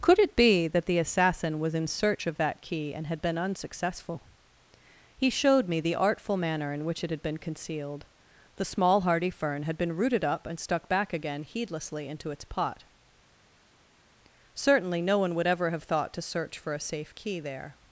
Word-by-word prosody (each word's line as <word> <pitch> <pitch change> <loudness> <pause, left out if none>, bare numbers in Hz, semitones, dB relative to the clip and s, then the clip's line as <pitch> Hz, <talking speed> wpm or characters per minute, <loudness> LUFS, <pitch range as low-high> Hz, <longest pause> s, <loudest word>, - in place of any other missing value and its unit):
Could 355 +2 +8
it 415 -3 +5
be 210 -8 +7
that 170 +1 0
the 180 -2 +3
assassin 170 -1 +2
was 160 +1 -1
in 160 0 0
search 210 +6 +1
of 170 -2 -4
that 155 -2 0
key 155 -4 -5
and 155 -1 -7
had 165 -2 -4
been 165 0 -1
unsuccessful? 175 -2 -4 0.9
He 260 -1 +3
showed 270 -3 +5
me 165 -2 0
the 165 +1 +1
artful 200 +2 +1
manner 155 -4 -2
in 150 +2 -5
which 170 +1 -3
it 170 - -3
had 160 -2 -4
been 155 -2 -3
concealed. 155 -3 -7 0.5
The 195 - -2
small 190 +1 +4
hardy 175 0 +2
fern 150 -4 -4
had 160 +1 -3
been 170 -1 -2
rooted 230 -1 +2
up 145 - -1
and 165 0 -7
stuck 170 -1 -2
back 195 +2 +1
again 150 -3 -4
heedlessly 155 - -6
into 155 +1 -8
its 145 - -9
pot. - - -4 1.7
Certainly 185 -12 +3
no 195 +4 +3
one 190 -3 +1
would 170 +1 0
ever 180 -1 +2
have 165 -2 -4
thought 155 -3 -1
to 170 - -7
search 165 -1 -4
for 150 -2 -5
a 145 - -7
safe 150 0 -5
key 205 -5 -6
there. 140 -4 -10
170 Hz, 195 wpm, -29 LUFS, 155-185 Hz, 1.7 s, Could